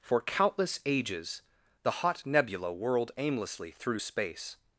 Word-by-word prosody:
"For 120 -1 +2
countless 195 -2 +2
ages 125 -12 -1 0.4
the - - +3
hot 175 -4 0
nebula 110 -12 +2
whirled 120 +4 0
aimlessly 130 - -2
through 120 +1 -3
space. - - -4
125 Hz, 125 wpm, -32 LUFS, 105-150 Hz, 0.4 s, the